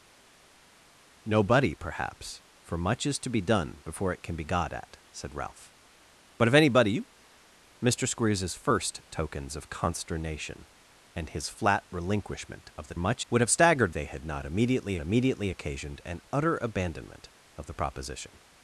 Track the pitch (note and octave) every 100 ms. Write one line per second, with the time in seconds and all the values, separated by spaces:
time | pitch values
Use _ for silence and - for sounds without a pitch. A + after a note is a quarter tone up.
0 | _ - - - - - - - - -
1 | - - A2+ G#2+ G2+ B2 A#2+ - D#2+ -
2 | C#2+ - - - - - - E2+ F2+ B2
3 | D3 C3+ C3 A#2 F2 G#2+ C#2+ - - -
4 | F#2+ F2 - D#2+ D#2 F2+ D2+ B1+ - -
5 | - - C#2+ C#2+ G#1+ - - - - -
6 | - - - - A2+ C#3+ D#3 A#2+ G#2+ C3
7 | B3+ - - - - - - - A#2+ -
8 | B2+ - A2+ G2+ F#2 - - G#2 - -
9 | - - D#2 D2+ C#2 D2+ - - F2+ E2
10 | - E2 D#2+ D#2 - - - - - -
11 | - F2+ D#2+ D#2+ - - G#2 G2 - F2+
12 | F2 G#2 - - - - - - D2+ E2
13 | F2+ B2+ - A#2+ A#2 - E3+ D3+ G2+ D#2+
14 | C#2+ C#2 D2+ D2 C#2+ F2 A#2+ B2+ G2+ F2+
15 | D2 A#2 C3 - G2+ E2+ D#2+ C#2 D2 C#2+
16 | - F2 - C3+ D#3+ D3+ A#2 G2+ F2+ C#2
17 | G#1 G1+ - - - - D2 D2 C#2+ C2+
18 | B1+ C2 - - - -